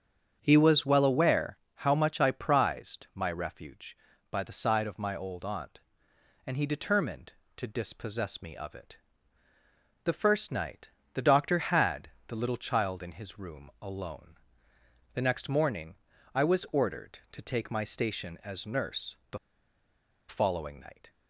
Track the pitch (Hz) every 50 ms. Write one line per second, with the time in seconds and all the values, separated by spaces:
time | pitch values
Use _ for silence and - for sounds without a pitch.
0 | _ _ _ _ _ _ _ _ _ - 147 151 156 160 156 147 - 135 139 143
1 | 139 135 127 139 165 165 117 87 - - - _ _ _ _ - - 139 143 156
2 | 156 156 - - 147 135 131 _ - - 147 139 120 87 67 64 - - - _
3 | - _ _ 95 95 90 85 85 87 85 - - 82 71 62 _ - - - _
4 | _ _ _ _ _ _ - 101 95 - 101 - - 123 110 110 110 107 95 -
5 | 101 101 98 76 92 95 90 90 87 98 104 87 67 57 _ - _ _ _ _
6 | _ _ _ _ _ _ _ _ _ 135 131 135 147 139 147 - - - 202 208
7 | 170 110 76 71 82 - _ _ _ _ _ - - 113 - 120 107 - - -
8 | - 110 104 117 107 - - - - 82 76 - 76 76 - 65 - _ - _
9 | _ _ _ _ _ _ _ _ _ _ _ _ _ _ _ _ _ _ _ _
10 | _ - 160 - - 208 208 202 - - 131 101 82 69 - _ - - _ _
11 | _ _ _ 135 123 147 139 143 - - 180 170 - - 175 160 123 90 73 67
12 | 73 - - _ _ - 120 110 120 123 123 - - - 131 113 104 95 92 90
13 | 90 87 78 - 110 98 - - 98 87 78 71 69 71 _ _ 107 98 98 95
14 | 92 85 76 - - - - - _ _ _ _ _ _ _ _ _ _ _ _
15 | _ _ _ 123 127 127 123 - - - 139 147 156 143 110 85 80 82 98 _
16 | _ _ _ _ _ - _ 131 143 160 185 180 - - - 143 123 98 - -
17 | 52 - - - _ _ - - - - 131 117 110 - 117 107 107 - - -
18 | 117 110 101 - - 85 85 - - 104 98 90 - 104 117 135 107 - - -
19 | - - - _ _ _ - - _ _ _ _ _ _ _ _ _ _ _ _
20 | _ _ _ _ _ - - - 110 98 90 85 76 73 71 67 - - - _
21 | - - _ _ _